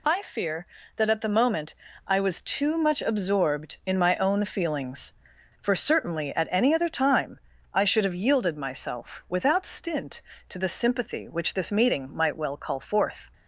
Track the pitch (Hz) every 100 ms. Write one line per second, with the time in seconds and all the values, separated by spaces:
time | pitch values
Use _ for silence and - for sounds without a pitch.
0 | 302 370 403 - 170 160 - - - -
1 | 214 220 220 208 240 180 165 - - -
2 | - 190 196 185 - - 294 330 302 302
3 | - 214 185 202 165 147 151 - - 190
4 | 175 - 190 202 208 - 165 147 131 151
5 | - - - - _ _ - 185 - 220
6 | 185 160 147 - 160 180 254 311 339 -
7 | 269 226 131 - - - - 185 202 220
8 | 196 175 220 277 185 151 135 - 151 123
9 | - - - 180 262 339 - - - 330
10 | 143 - - - - 180 180 - 240 247
11 | 240 120 104 165 165 190 170 208 247 151
12 | 131 127 156 143 151 139 - 135 - 208
13 | 147 - - _